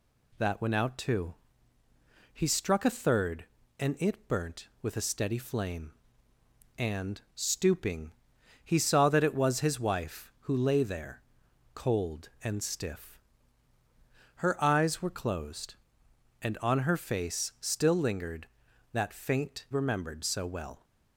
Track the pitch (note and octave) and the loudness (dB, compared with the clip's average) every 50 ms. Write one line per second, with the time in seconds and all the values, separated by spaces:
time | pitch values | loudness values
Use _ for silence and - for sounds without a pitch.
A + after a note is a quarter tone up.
0 | _ _ _ _ _ _ - - A2+ G2+ G2+ - A2+ A2+ A2 G#2+ A2+ C3 B2+ - | _ _ _ _ _ _ -6 -2 0 0 0 0 0 0 2 2 2 0 -2 -6
1 | - - A#2+ G2 E2+ E2 - _ _ _ _ _ _ _ _ _ _ _ _ _ | -2 0 0 0 0 -4 -8 _ _ _ _ _ _ _ _ _ _ _ _ _
2 | _ _ _ - - _ _ - E3+ C#3+ - - - - G3 G3 - B3 - - | _ _ _ -20 -20 _ _ -2 0 0 0 0 2 2 2 4 4 0 -2 2
3 | - D#3+ B2 G#2 F#2+ F2 E2 E2 - _ _ _ _ _ _ - C#3 C#3 - - | 4 4 4 4 4 0 -2 -6 -10 _ _ _ _ _ _ -2 -2 -2 0 0
4 | E3 G3+ - - - _ B2 F#2+ E2+ E2+ E2+ - - - _ _ - A2 - G#2+ | 0 -2 -2 -2 -4 _ -2 0 0 -4 -8 -12 -16 -18 _ _ -6 -4 -2 -2
5 | - - - - A2 G#2 A2+ A#2+ B2+ - - A2+ G2 F#2 F2 E2 D#2+ D#2 - _ | -4 -4 -2 -2 0 0 0 -4 -4 -4 -2 -2 -2 -2 -4 -6 -8 -10 -14 _
6 | _ _ _ _ _ _ _ _ _ _ _ _ - _ _ - B2 A2 G#2 G2 | _ _ _ _ _ _ _ _ _ _ _ _ -20 _ _ -4 -2 -2 -2 -2
7 | F#2 G2 G2+ - _ _ _ - - - - - - F#3 F#3 F3+ - G#2 E2+ D#2 | -4 -4 -6 -8 _ _ _ -6 -4 -4 -2 4 4 4 4 4 0 -4 -4 -4
8 | D#2 D#2+ - _ _ _ _ _ _ _ - _ _ - E3 D#3 - - - D3 | -10 -12 -14 _ _ _ _ _ _ _ -20 _ _ 0 0 2 2 4 6 6
9 | C#3 D3 D3 D3+ D3 D3+ C3+ C3+ C3 C3 B2+ - D3 D3+ C#3+ B2+ A#2 G#2+ G2 F2+ | 6 8 6 6 4 4 2 4 2 2 2 2 0 0 0 0 0 0 0 0
10 | E2 E2 - - - - _ _ _ - C#3 B2+ B2+ C3+ C#3 C#3+ C3+ G2+ F#2+ E2 | -2 -6 -10 -16 -18 -20 _ _ _ -2 0 2 2 4 4 4 2 2 -2 -6
11 | D2+ C#2 - - _ _ _ _ _ _ _ _ _ _ _ - - B2+ A#2 G#2+ | -6 -10 -14 -16 _ _ _ _ _ _ _ _ _ _ _ -4 0 2 2 2
12 | F#2 E2+ D#2+ D2+ - - _ _ - A2 G#2 G2+ - - - - - E2+ D2 - | 2 -2 -6 -10 -14 -20 _ _ -6 -4 -4 -2 -4 -6 -6 -6 -6 -8 -8 -10
13 | - - - - _ _ _ _ _ _ _ _ _ _ _ _ _ _ _ _ | -16 -20 -20 -20 _ _ _ _ _ _ _ _ _ _ _ _ _ _ _ _
14 | - _ - - - - _ - - F3+ - - D3 D3 D3 D3+ D#3+ E3 D#3 - | -20 _ -20 -20 -20 -20 _ -2 0 0 0 2 2 4 4 4 4 2 0 -2
15 | F3+ F3+ - - - B2 F#2+ E2 D2+ D2 D#2 - - - - _ _ _ _ _ | -4 -6 -6 -4 -2 -2 -2 -2 -4 -8 -10 -12 -14 -14 -16 _ _ _ _ _
16 | _ _ _ _ _ _ _ _ - A2+ G#2+ - - A#2 C3 C3+ C3 D#3 F3 D#3+ | _ _ _ _ _ _ _ _ -6 -6 -4 -2 0 2 2 2 2 0 0 -2
17 | - - A2+ F#2+ F2 E2+ - - - - _ _ - - - - D3+ D#3 E3+ F3+ | -2 -4 -2 -2 -2 -4 -4 -6 -6 -6 _ _ -6 -6 -2 2 4 4 4 4
18 | D3+ A#2+ G2+ F#2 F2 E2+ E2 D#2+ - _ _ _ _ _ _ _ _ _ - A#2 | 2 0 0 -2 -4 -6 -8 -10 -12 _ _ _ _ _ _ _ _ _ -2 -2
19 | G#2 - - - - - C3+ C3 D3 - _ - - _ C3+ C#3 C#3 C3+ A2+ F#2+ | -2 -2 -4 -10 -2 0 0 0 0 -4 _ -16 -10 _ -2 -2 0 0 0 -2
20 | F2 D#2+ D#2 D#2 - - - G2+ F2+ F2+ F2+ E2+ D#2 C2 C2+ - _ _ _ _ | -2 -6 -8 -6 -4 -4 -2 -2 -4 -4 -4 -6 -8 -8 -12 -16 _ _ _ _
21 | _ _ _ | _ _ _